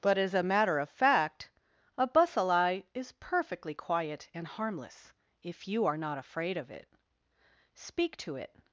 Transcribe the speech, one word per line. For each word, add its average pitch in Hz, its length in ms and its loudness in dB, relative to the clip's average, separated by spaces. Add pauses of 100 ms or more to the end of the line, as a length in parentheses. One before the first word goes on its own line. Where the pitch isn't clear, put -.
But 196 160 4
as 190 160 0
a 185 100 2
matter 185 360 2
of 143 100 -4
fact, 233 600 2 (460)
a 254 100 2
bacilli 190 880 2
is 254 260 -8
perfectly - 540 -4
quiet 160 600 -4
and 170 140 -8
harmless 175 680 -8 (300)
if - 240 -12
you 214 180 0
are 151 120 2
not 151 220 -4
afraid 170 380 -6
of 127 140 -8
it. - 180 -16 (880)
Speak - 440 -4
to 143 180 -8
it. - 180 -10 (180)